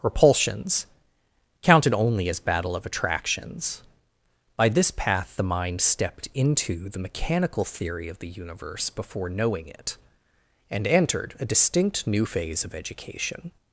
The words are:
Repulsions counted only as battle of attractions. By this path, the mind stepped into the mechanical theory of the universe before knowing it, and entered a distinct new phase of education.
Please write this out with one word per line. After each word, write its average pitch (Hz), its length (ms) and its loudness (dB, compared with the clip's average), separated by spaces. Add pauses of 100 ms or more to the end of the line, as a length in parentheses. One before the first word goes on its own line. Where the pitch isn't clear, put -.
Repulsions - 840 4 (720)
counted 151 320 6
only 107 340 2
as 85 120 -2
battle 87 360 -2
of - 120 -8
attractions. - 960 -4 (760)
By 117 100 4
this 110 220 4
path, - 460 -2
the - 80 -2
mind 90 360 -2
stepped - 540 0
into 131 560 0
the 95 100 -8
mechanical 147 680 -2
theory 85 420 -6
of 82 120 -12
the 87 80 -10
universe 85 640 -8
before 98 400 -6
knowing 95 380 -2
it, - 300 -10 (760)
and 104 160 -2
entered 156 520 2
a 131 60 -4
distinct - 640 2
new 107 180 2
phase 82 400 -2
of - 120 -8
education. - 760 -10 (220)